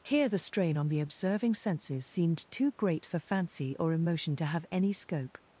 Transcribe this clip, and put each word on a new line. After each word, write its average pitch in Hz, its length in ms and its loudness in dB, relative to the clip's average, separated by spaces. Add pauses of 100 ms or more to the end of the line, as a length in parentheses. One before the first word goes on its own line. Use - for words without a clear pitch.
Here 285 240 2
the 202 100 0
strain 170 400 0
on 147 100 2
the 151 120 2
observing 196 540 0
senses 147 520 -2
seemed 165 440 0
too 277 240 0
great 175 320 0
for - 140 -4
fancy 165 580 -2
or 160 160 2
emotion 165 440 0
to 160 80 0
have 165 260 -2
any 190 220 2
scope. 139 440 -4 (220)